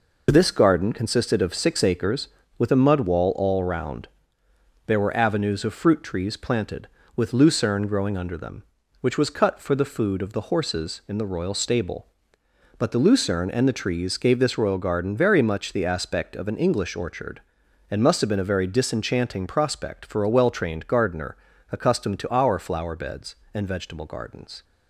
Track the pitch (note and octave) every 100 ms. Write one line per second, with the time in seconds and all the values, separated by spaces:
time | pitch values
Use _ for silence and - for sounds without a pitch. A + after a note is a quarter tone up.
0 | _ _ - D3 F#3 - G#2 F2+ G2 -
1 | A2+ B2 - G#2+ F#2 - E3 - G2 F2
2 | F#2 C3 - _ _ _ A#2 C3+ C#3 D3+
3 | F#2 F2 F2+ - G2 F#2+ F2+ E2+ D#2 B1
4 | - _ _ _ _ _ _ _ - G#2+
5 | G2+ A2+ A2+ G#2 G2+ G2+ A2 - E3+ D3+
6 | - G2 F#2+ - - A#2 G2+ - - _
7 | _ - A2+ A#2+ D#3 - A2 G2+ G#2 G2+
8 | G2+ F#2+ F2 E2 - G#2 - _ _ _
9 | B2+ - D3 - G#3 - - C#3 C#3 -
10 | G#2+ F#2+ F#2+ A2 - E3+ D3+ E2 D#2+ -
11 | - G#2 G#2 F2 F2+ G2+ - B2 F#2+ -
12 | - _ _ _ _ _ _ _ A#2 A#2+
13 | D#3+ C4 - F2 F#2 A#2 C3 - G2+ E2+
14 | F#2 - B2 B2 B2+ - G#2 F#2+ F#2 F2
15 | F#2 G#2+ F#3 F#3+ A2+ G2+ - G#2 F2 F2+
16 | - F2+ - - F#2 G#2+ F3+ B2+ F2+ F#2
17 | E2+ - - - _ _ _ _ _ G#2
18 | C3 F3+ A2 G2+ F#2+ G2 F#2 A2+ C3 A2+
19 | - B2+ B2 G2 F#2 - D3+ - D2 -
20 | - G#2+ G#2 B2 B2 - F2 D#2+ - B2
21 | G#2+ D#2+ C2+ - _ _ _ - B2+ A#2
22 | A2 G2 - B2 C3 F2+ - E2 E2+ E2
23 | C#2 - - - _ G#2+ F#2+ F2+ - E2
24 | D2+ - A#1 - - - _ _